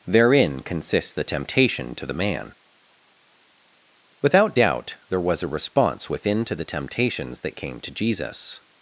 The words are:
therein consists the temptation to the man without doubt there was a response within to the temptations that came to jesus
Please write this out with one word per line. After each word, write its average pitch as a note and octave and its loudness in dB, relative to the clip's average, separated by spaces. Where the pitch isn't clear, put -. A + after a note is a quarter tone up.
therein A2 6
consists E2 -2
the D2+ -4
temptation C#2+ 0
to - -10
the C2 -8
man D#2+ -4
without F#3 4
doubt D#2 2
there F#2 2
was F2 0
a E2 -4
response D#2+ 0
within G#2 0
to F#2 -4
the D#2+ -6
temptations D2+ -4
that D#2 -6
came B1+ -10
to C#2+ -12
jesus G2 -4